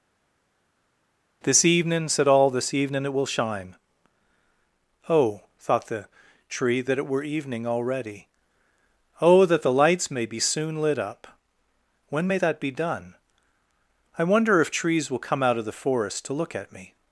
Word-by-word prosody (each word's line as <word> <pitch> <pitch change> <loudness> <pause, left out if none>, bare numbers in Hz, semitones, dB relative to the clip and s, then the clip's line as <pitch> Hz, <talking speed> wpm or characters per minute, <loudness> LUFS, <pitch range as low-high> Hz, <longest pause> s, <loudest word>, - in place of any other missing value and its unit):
"This 135 +3 +7
evening," 165 -2 +2
said 145 -1 +2
all, 135 0 +6
"this 125 -1 -2
evening 140 -1 -2
it 140 - -4
will 135 0 -1
shine." 100 -7 -4 1.3
"Oh," 110 - +1
thought - - -1
the - - -8 0.4
Tree, 125 0 -1
"that 130 +1 -2
it 145 - -4
were 135 +1 -3
evening 140 -6 -6
already! 120 -3 -5 0.9
Oh, 180 +4 +8
that 165 -3 +1
the 130 - +1
lights 155 +7 +3
may 120 -6 -5
be 115 0 -11
soon 155 +5 -1
lit 150 -1 0
up! - - -8 0.8
When 155 +6 -2
may 195 0 0
that 175 -5 0
be 140 -2 -5
done? 130 - -6 1.0
I 165 - +1
wonder 205 -1 +4
if 145 - 0
trees 165 -5 -1
will 125 - -4
come 145 -3 -2
out 120 -2 +2
of 115 - -5
the 110 - -7
forest 130 +2 -3
to - - -7
look 165 +4 -5
at 100 - -10
me? 95 0 -20
140 Hz, 160 wpm, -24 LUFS, 120-160 Hz, 1.3 s, Oh